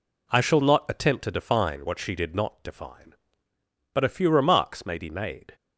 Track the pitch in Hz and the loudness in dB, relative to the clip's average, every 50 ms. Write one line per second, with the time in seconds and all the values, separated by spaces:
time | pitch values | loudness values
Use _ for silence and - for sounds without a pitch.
0 | _ _ _ _ _ _ - 123 123 - 165 151 139 139 147 - - - - _ | _ _ _ _ _ _ 0 0 2 4 2 4 6 4 4 4 2 -4 -8 _
1 | - 156 131 113 - 110 87 87 - - 123 113 98 80 73 71 71 87 87 - | 0 0 0 0 -6 -6 -6 -6 -2 0 0 2 2 0 -4 -6 -6 -8 -6 -6
2 | - - 95 85 85 78 80 98 107 - _ _ _ 85 - - - 64 65 - | -6 -8 -4 -6 -6 -4 -2 -4 -4 -4 _ _ _ -16 -14 -12 -16 -16 -16 -20
3 | 71 - _ _ _ _ _ _ _ _ _ _ _ _ _ _ _ _ _ 139 | -20 -20 _ _ _ _ _ _ _ _ _ _ _ _ _ _ _ _ _ -2
4 | 135 127 - - 185 165 156 147 131 165 180 113 - - - - - - 85 85 | -2 -2 -2 0 2 4 4 4 4 4 4 2 2 -2 -10 -14 -8 -8 -8 -8
5 | 92 78 78 92 107 92 67 64 - - - _ _ _ _ | -8 -10 -8 -8 -8 -8 -10 -12 -16 -20 -20 _ _ _ _